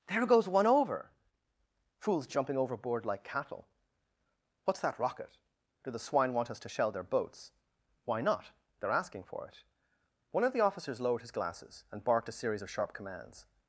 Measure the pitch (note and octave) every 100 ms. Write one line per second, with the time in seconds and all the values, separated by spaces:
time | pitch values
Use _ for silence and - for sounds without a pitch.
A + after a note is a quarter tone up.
0 | - G#3 A#3+ A#3 G3+ F#3+ G#3+ C#4 A3+ F2+
1 | - _ _ _ _ _ _ _ _ _
2 | - E3+ B2+ C#3+ C3 C3 C3 A#2 B2 A#2
3 | A2 G2 - C#3 - - - _ _ _
4 | _ _ _ _ _ _ - F#3 D#3 -
5 | B2 - - _ _ _ _ _ C3+ A2+
6 | - C#3 C3 A#2+ A#2 G#2+ - - A2 G2
7 | F2+ C3 F2+ - - _ _ _ _ _
8 | - A2+ E3+ F#3+ - _ _ _ G2+ C3+
9 | F#3 G2 - - - - _ _ _ _
10 | _ _ _ E3+ B3 B3+ G3+ F#3+ D3+ A#2
11 | B2 A#2+ A#2 A2+ F2+ - - - _ G#2
12 | B2 A#2 A2+ - A#2+ G#2 G2 - - -
13 | G2 F#2 A1+ - - _